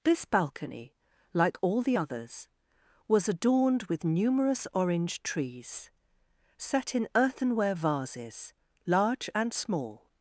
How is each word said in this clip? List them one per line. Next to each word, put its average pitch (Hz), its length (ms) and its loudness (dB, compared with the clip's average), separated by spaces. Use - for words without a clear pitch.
This 330 220 2
balcony, 139 680 -2
like 170 300 2
all 208 220 2
the 254 120 2
others, 131 540 -6
was 214 220 2
adorned 254 560 2
with 170 220 -4
numerous 254 680 2
orange 175 500 0
trees, - 680 -8
set - 400 -2
in 240 100 0
earthenware 233 600 2
vases, 135 760 -4
large 202 480 2
and 220 220 -2
small. 123 640 -6